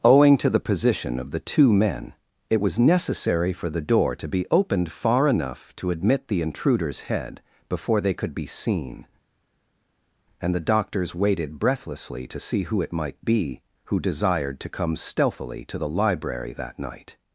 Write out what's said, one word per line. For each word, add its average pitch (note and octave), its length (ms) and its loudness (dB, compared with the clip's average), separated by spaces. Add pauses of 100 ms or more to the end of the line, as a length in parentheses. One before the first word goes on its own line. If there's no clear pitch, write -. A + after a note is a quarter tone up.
Owing C#3+ 340 8
to C3+ 120 2
the G2+ 100 2
position F#2 600 0
of C2 100 -8
the D#2+ 100 -4
two C#3 320 4
men, G2 420 0 (360)
it A2 100 2
was F#2+ 200 0
necessary A2+ 720 2
for E2+ 160 -6
the D#2 160 -4
door D#2+ 300 2
to - 120 -8
be F2+ 220 -2
opened F#2+ 420 0
far B2+ 380 0
enough D2+ 480 -2
to F2+ 160 -4
admit G2+ 380 0
the F2+ 120 0
intruder's D#2+ 600 -2
head C2 400 -6 (260)
before G#2+ 320 0
they F#2 140 0
could D#2 200 -4
be D#2 120 -4
seen, C2 600 -4 (1400)
and F2+ 120 0
the F2 60 0
doctors G2 560 0
waited F2 420 -2
breathlessly C#2+ 680 -4
to - 120 -8
see G2+ 240 -2
who G2+ 180 -2
it D#2 100 -4
might D#2 320 -4
be F#2 380 0 (240)
who G2 140 0
desired D#2+ 600 0
to - 80 -10
come E2 300 -2
stealthily B1+ 680 -2
to - 140 -8
the D2+ 120 -2
library D2+ 680 -2
that A#1+ 260 -10
night. - 380 -10 (160)